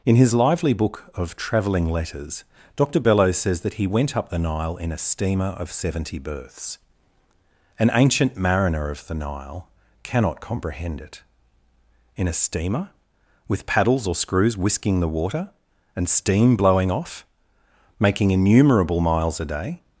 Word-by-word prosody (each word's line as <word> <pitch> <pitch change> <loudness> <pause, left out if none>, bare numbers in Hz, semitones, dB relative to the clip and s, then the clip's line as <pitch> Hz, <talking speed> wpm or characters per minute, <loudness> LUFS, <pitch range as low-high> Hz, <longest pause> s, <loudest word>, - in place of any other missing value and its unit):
In 115 -3 +5
his 125 -1 +6
lively 135 +5 +3
book 105 -2 -3
of 85 -2 -6
travelling 100 -6 -1
letters 80 -1 -6 0.3
Doctor 145 0 +1
Bellows 100 -6 +4
says 90 -2 -1
that - - -5
he 105 -2 -2
went 120 +7 0
up 105 - -4
the 85 - -3
Nile 80 0 -3
in 85 -2 -7
a 80 - -8
steamer 95 0 -1
of - - -8
seventy 80 -1 -5
berths. 75 +2 -10 1.0
An 115 +1 +3
ancient 130 +2 +4
mariner 90 -5 0
of 75 -1 -10
the - - -9
Nile 75 +3 -9 0.3
cannot - - -1
comprehend 80 -5 -7
it. - - -17 0.9
In 95 - -2
a 85 - -3
steamer? 95 - -2 0.6
With - - -4
paddles 125 -2 +2
or 85 - -2
screws 95 +6 +1
whisking 100 -1 0
the 85 - 0
water? 95 - -4 0.4
And 90 -2 -2
steam 110 +8 +4
blowing 95 -2 +3
off? 90 - -5 0.8
Making 100 0 +3
innumerable 95 - +5
miles 80 -1 0
a 80 - -4
day? 85 - -7
95 Hz, 150 wpm, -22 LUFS, 85-115 Hz, 1.0 s, his